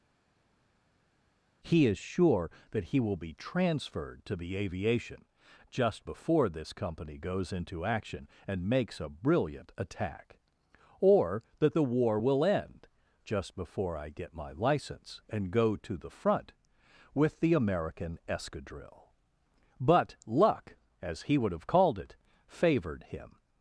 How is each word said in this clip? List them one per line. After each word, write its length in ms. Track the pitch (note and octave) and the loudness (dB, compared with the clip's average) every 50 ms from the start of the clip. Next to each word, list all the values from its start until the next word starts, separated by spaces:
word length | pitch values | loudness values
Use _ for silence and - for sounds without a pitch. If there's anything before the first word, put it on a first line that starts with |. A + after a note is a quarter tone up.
| _ _ _ _ _ _ _ _ _ _ _ _ _ _ _ _ _ _ _ _ _ _ _ _ _ _ _ _ _ _ _ _ | _ _ _ _ _ _ _ _ _ _ _ _ _ _ _ _ _ _ _ _ _ _ _ _ _ _ _ _ _ _ _ _
He 240 | - - E3+ E3 D3 | -2 2 4 6 6
is 100 | A2+ F#2+ | 4 4
sure 540 | - - - - - F3 E3 A#2+ F#2 E2 D#2 - - - _ | 0 -4 -6 2 4 4 6 6 2 0 -6 -10 -18 -20 _
that 140 | - A2+ F2+ | -6 -6 -4
he 160 | - - C#3 | 0 0 0
will 160 | A#2 G#2 G2+ | 2 0 -2
be 160 | E2 E2+ E2 | -4 -6 -10
transferred 920 | D2+ - - - - F3 F#3 F3 D#3+ C#3 - - - F2+ D2 C2 B1+ - _ | -12 -12 -14 -6 -2 0 0 0 0 -2 -4 -6 -8 -8 -8 -8 -12 -16 _
to 120 | - G#2+ | -8 -8
the 180 | F2 F2+ F2 F#2+ | -6 -6 -6 -4
aviation, 680 | F#2+ G#2 F#2+ F2 F#2 G2 A2 A#2+ A#2 - - - - - _ _ _ _ - - - - _ | -4 -4 -4 -4 0 0 2 2 0 -2 -6 -16 -18 -20 _ _ _ _ -20 -20 -20 -20 _
"just 380 | - - B2 A2+ - - _ | -2 0 0 0 0 -4 _
before 420 | - - - - - E3 D#3+ C3 G2 | -12 -12 -8 -2 2 2 4 4 2
this 240 | D#2+ D#2+ D#2 - | 0 -6 -10 -10
company 460 | - - G#2 F2+ E2 - E2+ D2+ D2+ C#2+ | -8 -6 -6 -6 -6 -8 -10 -10 -10 -8
goes 340 | E2 F#2 F2+ G2 F#2 - | -6 -4 -2 -2 -4 -4
into 320 | - F2+ E2+ - - E2 E2 | -4 -6 -6 -6 -6 -4 -2
action 420 | G#2+ A#2 G#2+ - - - - - - - - - | -2 -2 -4 -4 -8 -12 -12 -12 -16 -20 -16 -8
and 220 | - G2 F#2 F2 G2+ | -6 -6 -4 -2 0
makes 300 | B2 C3+ A#2+ - - - | 0 0 0 -2 -6 -10
a 120 | E2 D2 | -10 -10
brilliant 600 | D2 D#2+ G2+ C#3 F3 D#3 G2+ D#2+ C#2+ C2+ - - _ | -10 -4 0 2 2 2 0 -2 -6 -12 -16 -16 _
attack"; 600 | - - - - - G#2 D#2+ C#2 - - _ - _ _ _ _ _ _ _ _ _ _ _ - _ | -8 -8 -8 -6 -6 -6 -6 -6 -12 -20 _ -20 _ _ _ _ _ _ _ _ _ _ _ -6 _
or 420 | G3+ F#3+ G3+ F#3 A2 E2+ F#2 A#2 _ _ _ _ | 6 6 6 6 4 2 -2 -4 _ _ _ _
that 160 | D3+ D3 - | 2 2 4
the 100 | E3+ D3+ | 2 2
war 340 | B2 A#2+ B2+ B2 A2+ G#2+ | 2 2 2 2 4 2
will 300 | G#2+ A2 C3 C#3 C3+ D#3 | 2 2 2 2 4 4
end," 440 | F#3+ G3+ B2 D2+ - - - - _ _ _ _ _ _ _ _ | 2 2 0 -2 -6 -18 -20 -20 _ _ _ _ _ _ _ _
just 300 | - A2 G2+ F2+ - _ | -4 -4 -2 -2 -4 _
before 420 | G2+ F2 - - - G2 F2 E2 | -10 -10 -6 -4 -4 -2 -2 -4
I 140 | D2+ D2 D#2 | -6 -8 -10
get 240 | D2+ - F2+ - - | -10 -10 -12 -10 -10
my 180 | D#2 D2 C#2+ | -12 -10 -10
license 720 | D#2 E2 A2 C3 D3+ C3+ - - - - _ - - - _ - | -6 0 2 2 2 0 -2 -10 -14 -14 _ -20 -20 -20 _ -6
and 200 | - G#2+ G2 F2+ | -4 -4 -4 0
go 260 | E2 A#2 A2+ A2 G#2 | 2 2 2 2 0
to 200 | - - - G2+ | -2 -4 -8 -8
the 140 | D#2+ - - | -8 -8 -14
front", 420 | - - - G3 G#3 - - - _ _ _ _ _ _ _ _ - - - _ - | -18 -2 0 2 2 2 -2 -10 _ _ _ _ _ _ _ _ -20 -20 -20 _ 0
with 260 | C3 D3+ D#3 - _ | 0 0 0 2 _
the 140 | - E3 E3+ | 2 4 4
American 640 | D3+ A#2+ G2+ F#2+ F2 D#2+ E2 - - F2+ E2 E2 - _ - | 4 4 2 0 0 -2 -4 -6 -6 -8 -8 -8 -10 _ -6
Escadrille. 840 | F#2 E2+ - - - D#2+ C#2 - - C#2 - - - - - _ _ _ _ _ _ _ _ _ _ _ _ _ _ _ | -6 -6 -6 -10 -12 -14 -14 -12 -14 -14 -16 -18 -20 -20 -20 _ _ _ _ _ _ _ _ _ _ _ _ _ _ _
But 340 | C3 C3 E3+ E3+ A#2 - - _ _ | 4 6 6 6 4 0 -10 _ _
luck, 480 | A2+ A2 C#3+ G3+ - - - _ - - _ _ _ _ _ | -2 4 4 4 4 4 -2 _ -20 -20 _ _ _ _ _
as 220 | - E2+ E2 - | -8 -8 -8 -8
he 160 | - - C#3+ D3 | 0 0 2 2
would 140 | A#2 G2+ | 2 0
have 120 | F2 D#2+ - | -2 -4 -6
called 340 | - - F3 G3 E3 A2+ E2+ | 2 4 4 4 4 2 -2
it, 180 | C#2+ - - _ _ _ _ _ _ | -10 -14 -18 _ _ _ _ _ _
favored 580 | _ - - - E3+ D3+ A#2 E2+ E2 D2 C2+ - | _ -4 0 2 2 2 2 0 -4 -10 -10 -10
him. 360 | - - - - - - _ _ _ _ _ | -12 -12 -12 -12 -16 -20 _ _ _ _ _